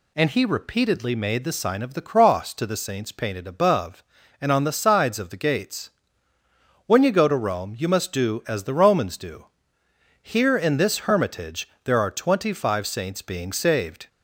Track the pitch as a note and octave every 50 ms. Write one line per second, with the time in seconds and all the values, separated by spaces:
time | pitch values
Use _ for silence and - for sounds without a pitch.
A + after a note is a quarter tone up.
0 | _ _ _ - D#3+ D3 - B3 C4 G#3+ D#3 A2+ - - - A#3 B3+ A3 F#3 C3
1 | A2 B2 B2 A2+ G#2 G#2 A2 B2+ B2+ E3 D#3 - - F#2 F#2 G2 A#2+ B2+ C3+ -
2 | - - - A3 A3+ G3+ B2+ E2+ - - - - B2+ G#2 A2 - - - G2 G2
3 | A2 - - - B2 G#2+ F#2+ F#2 F2 F#2+ F2 - E3+ F#3 D#3+ G#2 E2+ E2 - -
4 | _ _ _ _ _ _ _ _ D3 C#3+ C#3 C#3 C#3+ D3+ D3 - - A3+ G#3+ G3
5 | D3+ B2 G#2+ - G2 F2 G2+ F#2 - D3+ C#3 G2+ - _ - - - - _ _
6 | _ _ _ _ _ _ _ _ _ _ _ _ _ _ _ _ _ - G#3+ C4
7 | C#4 C4+ G3+ F3+ D3+ D3 D3 C3 A2 G2+ F#2 F2+ F#2 G2 A2 A2+ D3+ E3+ F3+ F3+
8 | - - - C3+ B2+ A2+ G#2+ A2+ _ - A2 G2+ F#2+ - C3+ D#3 F#3 G#3 G3+ E3
9 | A2 F2+ - - - F2 D#2 D2+ - _ _ _ _ _ _ _ _ _ _ _
10 | _ _ _ _ _ - - A3+ B3 C4+ C4 F3 D#3+ E3 C#3+ C3+ F3 G#3+ - -
11 | - - G#3+ F#3 B2+ F#2+ - - E2+ D#2+ E2 - - _ _ _ _ - B2 A#2
12 | G#2 F#2+ - - - E3+ F#3+ F#3+ - A3 G3 - - A#2+ G#2 G#2+ G2+ - - A2+
13 | F#2+ F#2+ G2 - - - F#2+ F2 F2 F#2 - - - E3+ D#3+ C3+ F2+ E2 - _
14 | - _ _ _